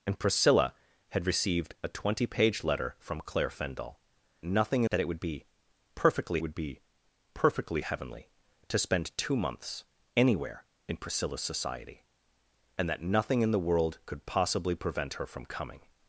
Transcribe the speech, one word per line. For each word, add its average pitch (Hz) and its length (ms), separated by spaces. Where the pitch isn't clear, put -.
And 98 120
Priscilla 98 560
had 90 180
received 87 560
a - 40
twenty - 380
page 113 380
letter 69 360
from 78 220
Claire 71 300
Fendall, 64 460
nothing 110 460
that 90 100
it 80 80
would 82 120
be 78 260
perfectly - 460
would 80 120
be 73 280
perfectly - 460
heavenly 60 480
to - 100
spend - 380
two - 200
months - 480
anywhere 123 480
in 80 80
Priscilla's - 460
society, - 600
and 90 100
that 78 140
nothing 110 400
in 110 80
the 104 80
world 82 480
could 73 200
possibly 90 480
prevent 78 400
her 67 120
from 64 180
coming. - 360